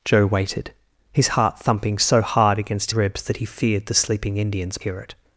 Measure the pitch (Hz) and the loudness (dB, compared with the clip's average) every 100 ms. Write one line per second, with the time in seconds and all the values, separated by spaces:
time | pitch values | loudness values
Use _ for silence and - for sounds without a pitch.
0 | - 107 101 98 95 - - _ _ _ | 4 4 4 2 -2 -6 -10 _ _ _
1 | _ - 131 - 107 - - 107 107 104 | _ 0 2 2 0 0 -2 0 -2 -2
2 | - 120 104 120 104 101 101 104 - 110 | 2 2 2 4 4 2 -2 -4 -2 0
3 | 98 - - 131 113 - 117 101 104 - | 0 -2 -6 -6 -6 -2 0 0 0 -2
4 | - 107 104 101 107 98 90 - 104 92 | 0 -2 -2 -2 -2 -2 -6 -6 -8 -8
5 | - - _ | -12 -20 _